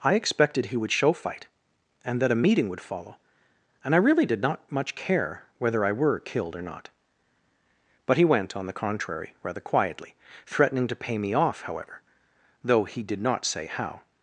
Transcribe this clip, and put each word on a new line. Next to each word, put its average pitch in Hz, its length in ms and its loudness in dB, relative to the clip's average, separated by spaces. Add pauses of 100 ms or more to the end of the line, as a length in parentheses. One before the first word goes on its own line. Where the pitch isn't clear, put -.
I 151 120 4
expected 147 520 2
he 120 100 -4
would 110 140 -2
show 147 220 4
fight, - 320 -8 (580)
and 123 180 -2
that 127 100 4
a 117 140 2
meeting 170 260 4
would 90 120 -8
follow; 90 360 -10 (680)
and 135 100 0
I 180 120 6
really 302 200 4
did 113 160 0
not 139 200 -2 (100)
much 139 240 -4
care 107 480 -2 (140)
whether 113 280 0
I 101 60 2
were 123 300 2
killed 87 340 -4
or 87 60 -8
not. 85 280 -12 (1200)
But 127 100 4
he 170 60 4
went, 120 320 2
on 95 120 -6
the 95 120 -8
contrary, 101 540 -6 (100)
rather 90 160 -6
quietly, 92 560 -2 (320)
threatening 131 400 2
to 110 80 -4
pay 113 240 -6
me 101 140 -2
off, 139 300 0
however, - 380 -10 (600)
though 117 220 4
he 113 180 -8
did 101 180 -6
not 120 240 -2
say 78 220 -6
how. - 360 -8 (200)